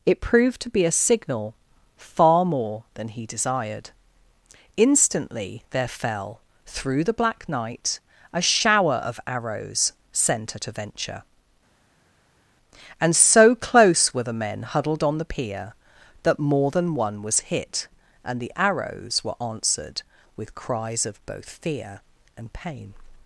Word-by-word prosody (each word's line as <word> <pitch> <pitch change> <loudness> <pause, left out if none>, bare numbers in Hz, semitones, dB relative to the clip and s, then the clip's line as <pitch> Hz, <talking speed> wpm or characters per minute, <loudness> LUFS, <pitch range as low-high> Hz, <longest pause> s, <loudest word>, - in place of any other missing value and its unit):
It - - +2
proved 240 +1 +2
to 240 - -7
be 200 -6 +1
a 165 - 0
signal 135 - +1 0.4
far 165 +1 +4
more 115 -10 -4
than 110 +1 -10
he 115 +1 -12
desired. 110 -1 -5 0.8
Instantly 260 +8 +2
there - - -2
fell, - - -8 0.2
through 135 +3 -3
the 230 - -1
black 225 0 -2
night, 120 -7 -4 0.3
a 170 - -2
shower 205 -1 +4
of 115 0 -7
arrows 115 -4 -2 0.2
sent 110 -1 0
at - - -9
a - - -9
venture; - - -9 1.8
and 165 +1 +2
so 225 +8 +9
close 220 - +5
were 125 - -2
the 120 0 -7
men 110 +1 -7
huddled 155 +5 -3
on 150 +1 0
the 165 - -5
pier 105 - -9 0.5
that - - +1
more 140 -1 +1
than 175 -2 -1
one 105 -6 -4
was 110 +1 +2
hit, - - -5 0.4
and 125 0 -7
the 120 - -9
arrows 185 -10 -2
were - - -9
answered 110 -3 -2 0.3
with - - -13
cries 115 +1 -4
of 105 -2 -12
both - - -13
fear - - -9 0.3
and 115 0 -17
pain. 115 - -13
135 Hz, 140 wpm, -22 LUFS, 115-175 Hz, 1.8 s, so